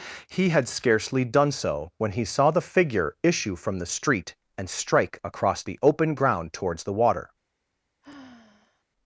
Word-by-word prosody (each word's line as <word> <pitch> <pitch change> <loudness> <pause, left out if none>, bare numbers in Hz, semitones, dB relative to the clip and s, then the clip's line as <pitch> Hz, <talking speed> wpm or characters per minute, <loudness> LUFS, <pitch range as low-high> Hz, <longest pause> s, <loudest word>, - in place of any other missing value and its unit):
He 185 0 +1
had 145 -7 +2
scarcely 115 +5 +1
done 145 +4 +3
so 80 - -4
when 110 -2 -2
he 115 +4 -2
saw 140 +7 +3
the 170 0 0
figure 180 -5 +1
issue 165 - +1
from 90 +1 -6
the 85 - -7
street 85 - -1 0.2
and - - -8
strike - - 0
across - - -1
the - - -10
open 155 +1 +4
ground 130 - 0
towards 85 -1 -5
the 100 - -5
water. 115 +4 +1
130 Hz, 150 wpm, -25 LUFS, 100-155 Hz, 0.2 s, open